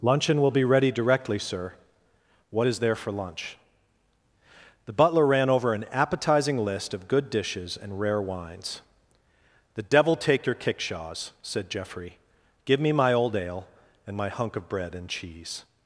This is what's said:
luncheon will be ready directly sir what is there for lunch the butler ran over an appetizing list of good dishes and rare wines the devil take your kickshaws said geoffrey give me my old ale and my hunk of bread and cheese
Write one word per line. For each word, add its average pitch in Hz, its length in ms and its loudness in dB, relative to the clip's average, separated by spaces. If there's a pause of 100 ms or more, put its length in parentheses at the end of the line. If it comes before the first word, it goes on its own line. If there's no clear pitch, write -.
luncheon 147 380 2
will 139 100 4
be 131 120 2
ready 135 280 4
directly 123 460 0
sir 92 380 -8 (760)
what 117 180 0
is 120 140 0
there 113 160 2
for - 160 -6
lunch 95 460 -10 (1300)
the 113 80 -12
butler 156 340 6
ran 135 220 4
over 123 240 4
an 107 180 -2
appetizing 147 680 2
list 104 380 -4
of 92 140 -12
good 139 200 0
dishes 92 480 -4
and 101 220 -12
rare 104 220 0
wines 90 600 -10 (920)
the 110 80 -6
devil 147 320 6
take 143 320 0
your 123 100 0
kickshaws - 880 -6
said 95 300 -8
geoffrey 92 480 -10 (460)
give 135 140 4
me 151 140 2
my 135 180 4
old 120 240 2
ale 90 320 -6 (380)
and 101 100 -10
my 101 140 -2
hunk 113 260 -6
of 92 140 -8
bread 90 240 -6
and 90 160 -12
cheese - 560 -12 (200)